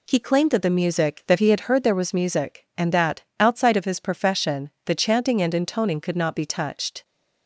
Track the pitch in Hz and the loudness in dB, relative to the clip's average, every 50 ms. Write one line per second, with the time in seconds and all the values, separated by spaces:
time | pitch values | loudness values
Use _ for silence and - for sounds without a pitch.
0 | _ - - 240 - - 269 277 311 311 - 202 175 180 180 180 175 175 165 - | _ 0 0 0 2 2 2 2 2 2 2 2 2 0 0 2 0 0 0 0
1 | 156 147 - - _ - 180 170 214 214 214 196 - - 254 269 262 240 202 185 | 0 0 -2 -6 _ 0 2 4 4 4 4 2 2 0 0 2 2 0 0 0
2 | 180 - - 180 180 180 - 165 139 - _ - _ _ _ - 175 170 160 180 | -2 -2 -2 -2 -2 0 -2 -2 -4 -4 _ -20 _ _ _ -4 -2 0 2 2
3 | 170 156 - - _ _ _ _ 208 233 233 - - 240 220 202 170 196 180 - | 0 0 -2 -6 _ _ _ _ 2 2 2 2 2 2 2 2 -2 -2 -6 -4
4 | - - 180 - - 190 190 - - 165 143 139 139 147 _ _ _ - - - | -4 -6 -4 0 0 -2 0 0 -2 -4 -4 -4 -6 -10 _ _ _ -4 -2 -2
5 | - - 220 240 240 262 247 214 175 170 170 170 175 - - 226 226 208 160 151 | 0 0 0 0 2 0 0 0 0 0 0 -2 -4 -2 -2 -2 -2 -2 -2 -4
6 | - - 170 175 170 160 - - 156 - - - 156 139 - - - - _ - | -4 -4 -2 -2 -2 -2 -2 -4 -6 -6 -6 -6 -6 -6 -6 -8 -10 -10 _ -14
7 | _ _ _ _ _ _ _ _ _ | _ _ _ _ _ _ _ _ _